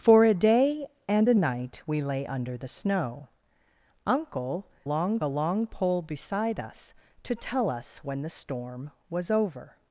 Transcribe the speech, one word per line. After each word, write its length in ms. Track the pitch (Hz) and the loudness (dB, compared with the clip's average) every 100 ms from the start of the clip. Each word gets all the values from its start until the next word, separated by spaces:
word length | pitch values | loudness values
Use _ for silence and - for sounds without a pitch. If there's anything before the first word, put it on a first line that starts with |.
For 240 | - 220 | 8 8
a 80 | 226 | 8
day 540 | 190 214 233 277 302 294 _ - | 6 4 6 4 0 -10 _ 0
and 220 | 214 220 | 2 6
a 60 | |
night 480 | 233 151 123 131 - - | 4 4 0 -6 -10 -4
we 160 | 151 | -2
lay 240 | 143 135 139 | -2 -4 -4
under 300 | 135 123 123 | -6 -6 -8
the 140 | 131 | -10
snow. 580 | - 196 196 127 127 143 _ _ _ _ _ _ _ - | -4 -2 0 -2 -6 -18 _ _ _ _ _ _ _ -2
Uncle 600 | 262 320 - 127 170 - _ 139 | -2 -2 -6 -4 -6 -8 _ -4
long 320 | 151 180 220 | 0 0 0
a 100 | 147 | 0
long 320 | 143 156 202 | 0 0 0
pole 380 | 226 - 185 180 | -2 -2 0 0
beside 560 | 160 151 - 202 226 208 | -2 -10 -6 -4 -2 -4
us 340 | 113 - - - _ _ | -8 -14 -18 -20 _ _
to 120 | - | -8
tell 360 | 240 - 262 196 | -6 -4 -2 0
us 300 | 120 - - | -2 -8 -12
when 180 | 139 139 | -8 -6
the 80 | 156 | -6
storm 600 | - - 127 123 123 143 _ _ | -10 -8 -8 -8 -10 -14 _ _
was 220 | 170 175 | -6 0
over. 460 | 214 208 131 - _ _ | 0 0 -6 -18 _ _